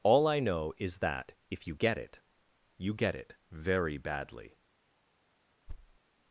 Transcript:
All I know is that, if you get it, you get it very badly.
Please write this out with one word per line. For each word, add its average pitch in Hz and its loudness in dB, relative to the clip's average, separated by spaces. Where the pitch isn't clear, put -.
All 139 6
I 151 2
know 82 0
is 92 -4
that, 71 -2
if - -8
you 80 -6
get 110 0
it, - -12
you 98 -4
get 104 0
it - -14
very 82 0
badly. 69 -8